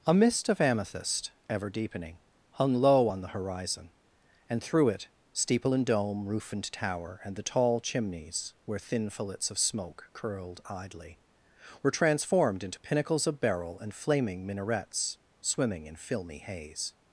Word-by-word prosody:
A 160 - +8
mist 230 +4 +6
of 210 - +3
amethyst, 125 - +1 0.2
ever 105 -1 -3
deepening, 90 -6 -7 0.3
hung 135 -1 +3
low 130 -1 +7
on 95 -4 -1
the 95 +4 -11
horizon, 95 -2 -4 0.6
and 115 -1 -2
through 160 -3 +5
it, - - -1 0.2
steeple 130 +2 +2
and 130 -1 +2
dome, 105 -2 +1
roof 105 +1 -4
and 100 -1 -6
tower, 90 -3 -5
and 100 -1 -9
the 105 - -8
tall 120 -2 +3
chimneys 90 -9 -4
where 105 -2 -5
thin 110 -2 -2
fillets 100 -1 -3
of - - -8
smoke - - 0
curled 95 -5 -8
idly, 90 -4 -12 0.6
were 140 - +5
transformed 150 - +3
into 90 -2 -8
pinnacles 150 +1 +1
of 150 -3 -1
beryl 85 -7 -1
and 105 -3 -10
flaming 120 -12 0
minarets, 100 +1 -2 0.2
swimming 85 -7 0
in 80 - -14
filmy 80 -1 -6
haze. 80 -5 -7
105 Hz, 155 wpm, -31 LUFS, 90-125 Hz, 0.6 s, A